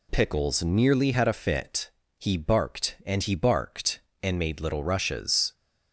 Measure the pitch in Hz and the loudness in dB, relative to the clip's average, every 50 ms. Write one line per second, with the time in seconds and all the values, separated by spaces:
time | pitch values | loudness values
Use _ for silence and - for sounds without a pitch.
0 | _ - - - 110 - - 76 71 73 69 - 87 82 90 107 120 135 139 127 | _ -2 2 2 2 2 2 0 0 0 0 0 0 2 4 4 4 4 4 4
1 | 139 139 123 127 117 117 110 - - 98 78 65 - - - - - - _ _ | 2 2 2 2 2 0 0 0 -2 -2 -2 -2 -4 -6 -10 -10 -10 -10 _ _
2 | _ _ _ _ - 104 95 87 80 - 110 110 78 60 _ - - - - _ | _ _ _ _ -2 -2 -2 0 2 2 2 2 2 -2 _ -6 -8 -8 -8 _
3 | - - 98 98 - - 98 80 - 123 107 71 57 - _ - - - - - | -6 -4 -2 -2 0 -2 -2 2 2 2 2 2 -2 -6 _ -6 -6 -6 -6 -6
4 | _ _ _ _ - 95 90 87 82 80 76 73 80 78 76 73 71 82 92 95 | _ _ _ _ -4 -2 -2 0 -2 -2 -2 -4 -4 -4 -2 -2 -2 0 -2 0
5 | - - 67 57 50 - - - - - _ _ _ _ _ _ _ _ | -2 -4 -4 -6 -4 -2 -2 -2 -2 -4 _ _ _ _ _ _ _ _